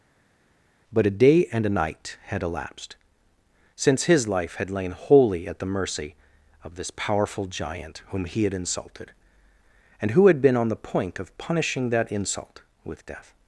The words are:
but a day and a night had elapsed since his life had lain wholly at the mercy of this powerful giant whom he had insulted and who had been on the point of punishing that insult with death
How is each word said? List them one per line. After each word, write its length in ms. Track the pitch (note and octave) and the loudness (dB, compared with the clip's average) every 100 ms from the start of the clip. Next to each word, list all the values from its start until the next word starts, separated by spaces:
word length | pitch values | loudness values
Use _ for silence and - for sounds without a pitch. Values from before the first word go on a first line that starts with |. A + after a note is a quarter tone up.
| _ _ _ _ _ _ _ _ _ | _ _ _ _ _ _ _ _ _
but 140 | A2 G#2 | 2 2
a 40 | |
day 380 | G2 C3 E3 - | 6 6 6 2
and 140 | A2+ G#2+ | -2 0
a 40 | |
night 460 | G2 D#2+ - - - - | 0 -2 -6 -16 -18 -8
had 160 | G2 | -6
elapsed 540 | F2 E2 B1+ - - - _ _ _ _ _ _ _ - | -4 -6 -10 -16 -20 -20 _ _ _ _ _ _ _ -2
since 280 | - C3 | 0 2
his 240 | - E3 A2 | 2 2 2
life 280 | F#2+ E2+ - | -4 -4 -8
had 140 | F#2+ | -6
lain 220 | G2 F#2 | -6 -6
wholly 560 | F2+ - C#3+ A#2+ F2 F2+ | -10 6 6 8 0 -6
at 100 | E2+ | -8
the 80 | F#2+ | -6
mercy 480 | G2 F2+ - D2+ - _ _ _ _ | -4 -4 -6 -10 -14 _ _ _ _
of 140 | E2+ F2 | -18 -12
this 160 | E2+ | -12
powerful 540 | - - G#2 G#2 - F#2+ | -8 -2 0 0 -4 -10
giant 540 | - D2+ E2+ D2+ - - | -8 -10 -10 -14 -18 -10
whom 160 | F#2+ | -6
he 200 | F2 A2+ | -4 -2
had 100 | G#2 | -2
insulted 560 | F#2+ F2 - - - - _ _ _ _ _ _ _ _ _ | -2 -6 -8 -12 -18 -20 _ _ _ _ _ _ _ _ _
and 120 | G#2 | 0
who 160 | C3 G3 | 6 6
had 120 | D3 | 6
been 160 | C3+ B2 | 4 4
on 120 | A2+ | 0
the 80 | G#2 | -2
point 420 | - E3+ F#2+ - | -4 -4 -4 -8
of 180 | F#2 - | -14 -14
punishing 520 | - E3+ D3 C#3 B2 | -4 -2 -2 -4 -2
that 200 | A#2 A2+ | 0 -2
insult 500 | G#2 F#2+ - - - _ _ | -4 -4 -8 -10 -20 _ _
with 200 | - D#2 | -14 -14
death 300 | - C#2+ - _ | -14 -18 -18 _